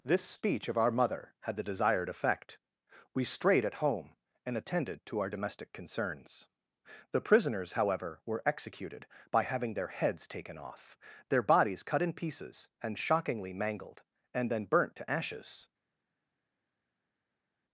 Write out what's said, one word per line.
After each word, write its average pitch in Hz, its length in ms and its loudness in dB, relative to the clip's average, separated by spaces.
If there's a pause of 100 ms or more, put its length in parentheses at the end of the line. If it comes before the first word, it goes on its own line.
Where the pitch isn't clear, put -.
This 165 220 4
speech - 420 0
of 113 120 0
our 113 100 6
mother 117 520 0
had 107 160 -4
the 101 120 -4
desired 101 400 2
effect; - 480 -2 (560)
we 131 100 0
strayed 160 400 4
at 104 220 -2
home 104 300 0 (320)
and 123 100 -2
attended 113 480 -4
to 110 140 -4
our 98 100 -2
domestic 101 460 -6
concerns. 85 760 -6 (600)
The - 80 2
prisoners, 127 540 4
however, 92 520 0
were 107 200 -4
executed - 640 -6 (220)
by 113 140 4
having 120 280 -2
their 95 160 -2
heads - 380 -2
taken 82 320 -10
off, - 400 -16 (300)
their 127 140 4
bodies 123 400 4
cut 147 200 0
in 170 100 0
pieces - 560 -6 (140)
and 110 160 -4
shockingly 120 560 0
mangled, 101 480 -4 (320)
and 123 160 0
then 107 160 0
burnt 156 320 2
to - 120 -10
ashes! - 600 -4 (2000)